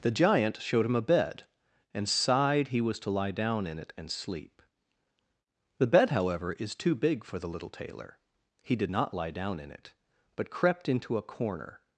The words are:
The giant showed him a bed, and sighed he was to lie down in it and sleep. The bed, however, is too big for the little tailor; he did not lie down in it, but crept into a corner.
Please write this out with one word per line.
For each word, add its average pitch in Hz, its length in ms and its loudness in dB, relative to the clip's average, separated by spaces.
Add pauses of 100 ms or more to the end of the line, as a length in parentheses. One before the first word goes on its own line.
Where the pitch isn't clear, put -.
The 120 100 2
giant 131 500 4
showed 113 240 2
him 120 100 0
a 117 60 2
bed, 113 440 0 (480)
and 101 160 -2
sighed 139 600 2
he 123 120 2
was 113 200 0
to 104 100 -2
lie 98 200 0
down 107 360 0
in 80 100 -6
it - 180 -10
and 80 140 -10
sleep. - 520 -8 (1160)
The 123 100 4
bed, 185 220 6
however, 90 440 0
is 107 200 -6
too 165 220 2
big 139 280 0
for - 140 -8
the 87 100 -4
little - 220 -8
tailor; - 480 -12 (460)
he 131 120 0
did 101 160 -2
not 104 240 0
lie 82 180 -4
down 92 280 -6
in 71 120 -12
it, - 240 -18 (420)
but - 140 -4
crept - 380 0
into 123 280 0
a 101 60 -2
corner. 90 580 -6 (160)